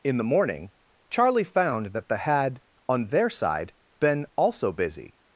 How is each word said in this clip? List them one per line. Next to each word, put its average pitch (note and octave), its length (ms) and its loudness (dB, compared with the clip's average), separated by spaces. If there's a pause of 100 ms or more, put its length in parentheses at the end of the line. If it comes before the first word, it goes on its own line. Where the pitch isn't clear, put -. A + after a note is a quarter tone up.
In C3 140 0
the A#2 140 -2
morning, G2+ 400 0 (400)
Charlie B3 320 2
found A#2+ 500 0
that A2 140 -6
the A2 100 0
had, C3+ 420 0 (300)
on B2 200 0
their G#3 200 2
side, E2 420 -4 (280)
been D3 260 2 (100)
also D#3+ 360 0
busy. D2+ 480 -6 (160)